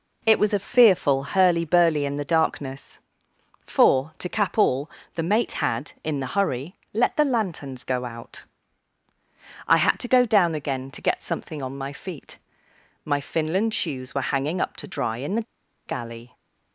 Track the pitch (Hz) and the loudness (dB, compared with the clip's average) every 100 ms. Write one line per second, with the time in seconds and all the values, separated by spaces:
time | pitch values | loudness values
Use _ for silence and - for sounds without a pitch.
0 | _ _ - 214 208 202 - - 233 180 | _ _ 2 2 2 0 0 6 6 6
1 | - 135 131 190 185 170 160 175 170 156 | 2 0 0 2 4 2 2 4 4 2
2 | 143 143 147 165 160 - 135 135 - - | -2 -2 0 2 2 -2 -8 -8 -12 -18
3 | _ _ _ _ _ _ - - 226 131 | _ _ _ _ _ _ -6 4 6 4
4 | 147 _ 175 - 196 - 185 131 151 - | -2 _ -6 -2 0 2 2 2 -6 -14
5 | - - 165 220 - - 143 113 151 - | -10 -6 0 0 -2 -2 -2 -2 -6 -10
6 | 156 143 131 202 185 127 156 _ _ 214 | -4 -4 -2 0 0 -2 -6 _ _ -2
7 | 240 - 294 240 202 160 139 131 - 127 | 0 0 0 0 -2 -6 -8 -8 -4 -4
8 | 123 117 120 - - _ _ _ _ _ | -4 -8 -12 -14 -18 _ _ _ _ _
9 | _ _ _ _ - - - 160 170 - | _ _ _ _ -20 -18 0 2 2 -2
10 | 226 254 240 208 170 156 147 135 131 - | 2 4 6 4 4 0 -2 -4 -4 -4
11 | - - - 156 - 151 131 139 135 143 | -2 -2 -2 -4 -4 -6 -6 -6 -8 -8
12 | - 165 - - _ _ _ _ _ _ | -8 -10 -12 -16 _ _ _ _ _ _
13 | - 143 - 165 156 175 220 - 165 131 | -2 -2 0 -2 0 0 0 -2 -4 -4
14 | 127 139 - 139 139 185 - - - - | -4 -4 -2 -2 -2 -2 -4 -6 -8 -4
15 | 120 117 143 214 220 _ _ _ - 131 | -2 -2 -2 -2 -4 _ _ _ -6 -6
16 | 117 117 120 _ _ _ _ | -6 -10 -14 _ _ _ _